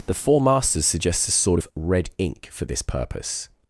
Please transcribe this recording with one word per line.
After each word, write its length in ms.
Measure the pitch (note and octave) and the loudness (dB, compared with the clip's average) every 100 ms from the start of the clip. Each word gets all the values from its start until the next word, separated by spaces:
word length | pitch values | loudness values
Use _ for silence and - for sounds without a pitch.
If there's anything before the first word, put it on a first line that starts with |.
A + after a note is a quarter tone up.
| - | -4
The 60 | |
Four 280 | F#2+ - D3 | -2 2 4
Masters 440 | C3 C3+ - D#2+ | 4 2 2 0
suggests 420 | D2+ E2+ F2 E2+ - | 0 0 0 0 0
a 40 | |
sort 300 | - G2+ F2 | 2 4 2
of 120 | - | 0
red 360 | - E2 F#2 E2+ - | -6 0 0 0 -4
ink 300 | F2+ - - | -4 -4 -16
for 140 | - - | -10 -6
this 160 | - | -4
purpose. 680 | - C2+ A#1+ - - - - _ | -4 -4 -4 -8 -8 -10 -12 _